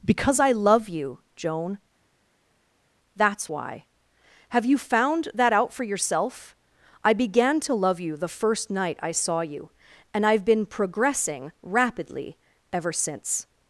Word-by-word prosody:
"Because 270 +6 +3
I 275 -2 +6
love 215 -1 +4
you, 140 -7 -7 0.2
Joan, 165 +4 -5 1.4
that's 210 0 +1
why! - - -9 0.6
Have 240 -1 +1
you 280 +3 +4
found 265 +7 +1
that 245 -2 +4
out 205 +4 +3
for 260 - -6
yourself? 205 +2 -2 0.5
I 215 - +6
began 245 +5 +3
to 275 -2 -1
love 185 -4 +1
you 160 -4 -6
the 180 - -4
first 220 +4 -2
night 190 -5 -3
I 165 - -4
saw 165 0 0
you, 155 -3 -9 0.4
and 210 0 0
I've 215 -2 +4
been 220 -2 +4
progressing 190 - -1
rapidly 240 +5 -2 0.3
ever 175 -2 -3
since. - - -2
210 Hz, 140 wpm, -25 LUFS, 175-240 Hz, 1.4 s, I